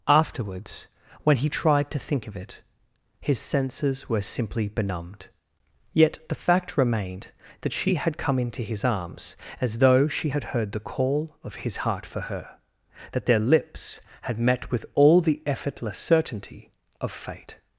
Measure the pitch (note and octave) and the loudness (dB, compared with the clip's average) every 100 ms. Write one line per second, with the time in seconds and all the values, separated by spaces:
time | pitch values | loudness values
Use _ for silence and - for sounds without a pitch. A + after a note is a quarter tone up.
0 | - D3+ D#3+ - G2+ F#2 - - - _ | 6 4 4 -4 -6 -8 -6 -8 -8 _
1 | _ - - C3+ C#3+ - D#3+ C#3+ C#3+ C#3+ | _ 0 2 4 2 2 2 2 0 -6
2 | - C#3 A2 G2 F#2+ - _ _ _ _ | -2 -4 -4 -10 -12 -16 _ _ _ _
3 | _ _ - C3+ - C#3 C3+ - C#3+ C3 | _ _ 0 2 2 2 0 -2 -2 -2
4 | - A2 - - A2 A#2 G2+ - G2 F2 | -2 0 0 -2 -2 -2 -2 -2 -4 -4
5 | E2+ G2+ - _ _ _ _ _ _ - | -8 -16 -20 _ _ _ _ _ _ 4
6 | D#3 - - - - F3+ - - B2 A2+ | 4 2 -8 -4 2 2 2 0 0 0
7 | F#2+ F#2 - _ - - - - F#3+ E3+ | -4 -10 -14 _ -20 -8 -4 -2 0 0
8 | E3+ D3+ - C3 A#2+ - A2 G#2+ B2+ G2+ | 0 -2 0 0 -2 -4 -4 -2 0 0
9 | E2+ - - - - - B2 A2+ C3 B2+ | -4 -4 -4 -4 -14 -4 -4 4 6 6
10 | D3 - D3+ C#3+ - A#2+ G#2+ G#2+ - - | 4 0 -2 -2 -2 -2 -2 -4 -6 -2
11 | C3 D3 D#3+ _ A2 - A#2+ - A#2 F#2+ | 0 0 -4 _ -12 -6 -4 -2 -2 -4
12 | - - - F#2+ - - _ _ _ - | -6 -10 -6 -8 -8 -20 _ _ _ -20
13 | - B2 - A2+ A2 D3 - - - - | -6 -4 2 2 4 2 2 -4 -4 -4
14 | - - - A2 A#2+ B2+ - A#2 - - | -12 -12 -8 0 0 0 -2 -4 -2 4
15 | D3 F3 D#3+ D3 - C3 C#3+ - A2+ - | 6 6 4 0 -2 -4 -6 -6 -6 -4
16 | - E3 D#3+ G#2+ - G#2 - _ _ _ | 2 2 2 -6 -8 -14 -20 _ _ _
17 | F#2+ - - F2 - - _ | -8 -6 -10 -12 -14 -20 _